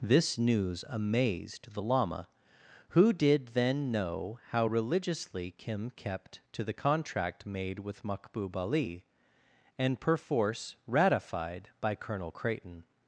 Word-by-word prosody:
This 145 +9 +6
news 105 -7 +2
amazed 110 -1 -1
the 105 - -4
lama, 115 -4 +1 0.6
who 200 +7 +8
did 145 - +4
then 125 +3 +2
know 105 +1 -3
how 115 -1 +3
religiously 115 - -1
Kim 110 +1 -5
kept 95 -5 -8
to - - -3
the - - -3
contract 140 - 0
made 95 -1 -5
with 100 +1 -9
Mahbub 100 -1 -5
Ali, 95 - -1 0.7
and 130 0 +1
perforce 115 -9 0
ratified 85 +5 +2
by 105 -1 0
Colonel 95 -6 -6
Creighton... 90 -7 -5
110 Hz, 120 wpm, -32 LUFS, 95-130 Hz, 0.7 s, who